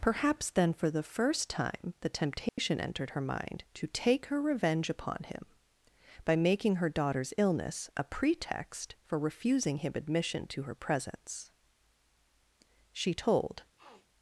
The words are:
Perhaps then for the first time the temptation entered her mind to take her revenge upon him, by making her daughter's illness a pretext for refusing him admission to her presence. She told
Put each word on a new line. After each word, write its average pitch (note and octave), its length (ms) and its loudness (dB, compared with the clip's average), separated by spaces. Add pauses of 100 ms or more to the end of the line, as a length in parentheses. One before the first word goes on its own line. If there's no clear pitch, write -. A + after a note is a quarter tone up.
Perhaps - 500 2
then E3+ 220 4
for D#3+ 160 0
the D#3 140 0
first - 440 0
time - 540 -4
the - 80 -4
temptation - 720 -2
entered - 300 -6
her C#3+ 100 -4
mind - 420 -6 (120)
to - 120 -6
take - 380 2
her C#4+ 160 -2
revenge F3+ 480 2
upon - 360 -4
him, - 200 -10 (800)
by D#3+ 100 6
making F#3 420 4
her E3+ 120 2
daughter's C#3 480 0
illness F3+ 580 0
a - 80 -2
pretext - 1000 -2
for D#3+ 160 -2
refusing D#3 580 0
him C#3+ 180 -2
admission D#3+ 520 -2
to - 160 -6
her A#2+ 120 -6
presence. - 760 -4 (1400)
She - 220 0
told - 540 2 (580)